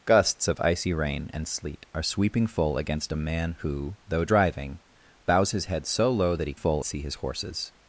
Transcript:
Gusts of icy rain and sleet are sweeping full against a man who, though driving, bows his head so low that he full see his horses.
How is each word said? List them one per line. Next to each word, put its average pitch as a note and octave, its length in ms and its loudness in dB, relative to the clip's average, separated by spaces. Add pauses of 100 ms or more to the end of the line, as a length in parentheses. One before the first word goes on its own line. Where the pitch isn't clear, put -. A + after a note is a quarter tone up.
Gusts - 420 4
of E2 120 0
icy E2+ 340 0
rain D2 380 -2
and D#2+ 160 -6
sleet - 460 -8
are D#2+ 80 -4
sweeping G#2+ 460 0
full D2+ 300 0
against D2+ 340 -4
a D2+ 40 -2
man D#2+ 440 -2
who, C#2+ 480 -4
though E2 180 0
driving, D#2 540 2 (480)
bows F#2 240 4
his F#2+ 140 -2
head D#2+ 200 -2
so A#2+ 260 2
low F2+ 260 2
that D#2+ 100 -2
he C#2+ 80 -6
full D2+ 300 0
see D2 180 -6
his D2 140 -6
horses. - 560 -8 (160)